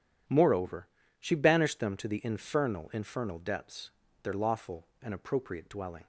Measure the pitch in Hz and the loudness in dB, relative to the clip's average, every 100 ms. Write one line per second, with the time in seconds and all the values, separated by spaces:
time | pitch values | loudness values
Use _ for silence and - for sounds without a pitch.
0 | _ _ _ 139 170 95 90 87 - _ | _ _ _ 4 6 4 0 -8 -12 _
1 | _ _ - 160 156 165 156 - 107 98 | _ _ -2 4 6 6 4 0 -4 -4
2 | 110 104 120 107 - 151 139 92 80 113 | -4 -4 -2 -6 -2 0 0 -2 -6 -8
3 | 104 127 113 82 87 95 - - - _ | -6 -6 -6 -6 -4 -6 -6 -18 -18 _
4 | _ _ 104 98 110 113 - 82 _ _ | _ _ -6 -2 0 -2 -6 -12 _ _
5 | 117 95 - 135 - 85 - 101 90 85 | -10 -10 -2 -4 -2 -10 -8 -8 -8 -10